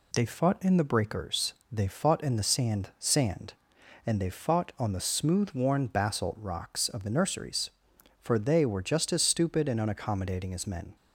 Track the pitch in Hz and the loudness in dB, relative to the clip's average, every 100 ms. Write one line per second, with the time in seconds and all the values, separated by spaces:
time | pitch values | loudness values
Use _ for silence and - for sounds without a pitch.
0 | _ - 117 - 170 - 190 180 147 117 | _ -2 -2 2 0 2 4 4 4 2
1 | 107 - 71 - - - _ 107 98 - | 2 -4 -6 -4 -4 -8 _ -2 -2 2
2 | 147 160 147 113 101 - 120 104 95 _ | 2 2 2 0 0 0 0 -2 -4 _
3 | - 151 117 - - - _ _ - - | 0 2 2 -2 -12 -18 _ _ -20 -8
4 | - 104 92 - - 165 - - 113 92 | -2 0 -2 -4 0 0 0 -4 -2 -2
5 | - - 151 190 202 127 131 139 127 98 | -2 0 2 2 0 0 0 2 0 0
6 | 107 - 90 - 104 85 - - - 110 | 0 0 -4 -4 -6 -6 -8 -4 -4 -4
7 | 98 113 95 - 64 - - _ _ _ | -2 0 0 -2 -6 -6 -6 _ _ _
8 | _ _ - 113 107 165 135 101 92 156 | _ _ 0 0 4 4 4 0 0 0
9 | - 170 - - 170 160 147 113 107 101 | 0 0 2 2 2 2 0 0 0 -2
10 | - 101 92 92 92 92 - 87 98 - | -2 -2 -2 -4 -4 -6 -6 -6 -10 -18
11 | _ | _